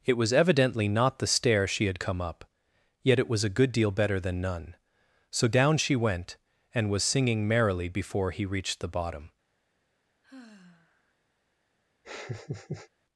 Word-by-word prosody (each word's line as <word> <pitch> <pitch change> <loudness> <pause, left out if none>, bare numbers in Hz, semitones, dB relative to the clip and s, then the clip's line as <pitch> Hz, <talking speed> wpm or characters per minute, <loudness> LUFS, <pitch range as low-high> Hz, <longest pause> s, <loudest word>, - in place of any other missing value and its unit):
It 130 - +3
was 115 -2 0
evidently 130 - +4
not 125 +6 +1
the - - -3
stair 105 -6 +3
she 100 +5 0
had 95 -2 -4
come 90 -2 -5
up, 85 -1 -9 0.6
yet 130 -1 +4
it - - 0
was 110 -3 -1
a 110 - 0
good 130 +6 +2
deal 110 -3 +1
better 100 -1 0
than 90 -1 -5
none; 85 -2 -7 0.5
so 125 - +1
down 135 +6 +4
she 145 +2 +2
went, 95 -6 -3 0.4
and 110 -4 -1
was 100 -2 0
singing 115 -6 +1
merrily 100 -6 +1
before 95 0 -4
he 105 - -5
reached 95 -1 -4
the 100 - -7
bottom. 85 -2 -8
105 Hz, 145 wpm, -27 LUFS, 95-120 Hz, 0.6 s, evidently